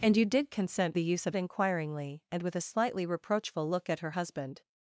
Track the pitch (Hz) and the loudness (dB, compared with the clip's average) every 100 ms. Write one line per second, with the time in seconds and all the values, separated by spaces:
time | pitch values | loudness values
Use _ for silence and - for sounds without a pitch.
0 | 220 214 214 254 294 - 185 - 175 175 | 6 6 6 4 2 -2 -2 0 0 2
1 | 165 175 180 190 180 - 190 175 151 151 | 0 0 0 -2 -4 -2 0 0 -2 -4
2 | 143 147 _ 175 175 175 - 220 240 185 | -6 -10 _ -4 -2 -4 -4 -2 -2 -2
3 | 175 170 - 208 - - 156 180 - 160 | -4 -4 -2 -2 -2 -4 -2 -2 -2 -4
4 | 160 170 175 - 135 139 _ _ | -4 -4 -6 -6 -8 -12 _ _